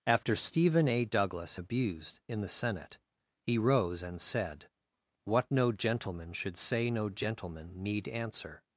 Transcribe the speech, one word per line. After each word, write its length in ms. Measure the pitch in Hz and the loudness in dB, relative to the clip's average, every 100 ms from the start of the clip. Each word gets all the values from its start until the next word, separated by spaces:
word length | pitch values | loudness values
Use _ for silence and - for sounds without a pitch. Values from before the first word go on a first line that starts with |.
| - | 4
After 280 | 117 - | 2 4
Stephen 520 | 107 - 165 170 160 147 | 0 2 4 4 4 4
A. 180 | 120 | 2
Douglas 540 | 113 107 98 90 85 | 2 2 2 -2 -6
abused 640 | - 87 123 120 82 80 - - | -8 -2 0 0 -2 -10 -12 -6
in 140 | 110 | -4
the 80 | 98 | -2
Senate 500 | - 120 95 - - _ _ _ _ | 0 0 -4 -10 -20 _ _ _ _
he 140 | - 117 | 0 2
rose 460 | 113 135 90 87 | 6 4 4 -2
and 180 | 90 87 | -6 -2
said: 480 | - 120 87 76 - _ _ _ _ _ | -2 0 -4 -8 -18 _ _ _ _ _
"What 260 | - 117 - | 0 0 2
no 180 | 135 123 | 2 2
gentleman 600 | 107 110 117 - 87 82 | 2 0 0 -2 -6 -8
should 240 | 85 98 87 | -6 -6 -2
say 340 | - 117 120 | 0 0 0
no 180 | 117 107 | 0 -2
gentleman 720 | 95 107 110 90 80 82 90 | -2 -4 -4 -6 -8 -10 -6
need 280 | 98 104 - | -2 -2 -2
answer." 560 | 117 117 - 80 - _ | -6 -6 -8 -10 -14 _